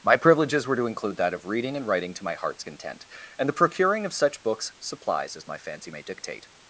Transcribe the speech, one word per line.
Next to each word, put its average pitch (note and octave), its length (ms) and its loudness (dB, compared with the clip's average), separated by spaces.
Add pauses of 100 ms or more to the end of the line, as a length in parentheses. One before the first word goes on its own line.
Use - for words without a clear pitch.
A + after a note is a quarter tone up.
My A2+ 140 8
privileges D3 500 6
were C3 80 2
to A#2+ 120 2
include G#2 300 -4
that F2+ 160 2
of F2 120 -8
reading A#2+ 320 -2
and C3+ 80 -4
writing F2+ 300 0
to F#2+ 80 -12
my E2+ 100 -4
heart's - 300 -6
content, - 440 -12 (320)
and C#3 120 0
the - 40 -2
procuring F#3+ 520 2
of F3 80 -6
such - 320 0
books - 340 -2
supplies D2+ 560 -4
as D#2 120 -16
my D#2 100 -10
fancy D#2 340 -12
may D2+ 140 -12
dictate. - 480 -12 (200)